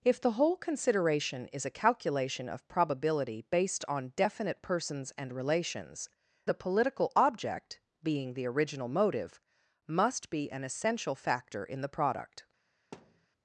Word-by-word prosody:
If 250 -1 +5
the 250 - +3
whole 300 +10 +4
consideration 180 - +1
is 140 -2 -4
a 135 - -2
calculation 135 - +1
of - - -10
probability 145 -8 +1
based 180 +1 +2
on 135 -3 -3
definite 195 -2 0
persons 150 -7 -3
and 135 -3 -8
relations, 150 +7 -2 0.3
the - - +2
political 220 +8 +1
object, 475 0 +2 0.2
being 145 -6 -2
the 130 -1 -4
original 140 0 0
motive, 190 - +1 0.5
must 190 +10 +2
be 150 -3 -2
an 135 0 -7
essential 175 - -1
factor 125 -1 -2
in 135 - -8
the 140 - -3
product. - - -2
155 Hz, 135 wpm, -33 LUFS, 135-200 Hz, 0.5 s, If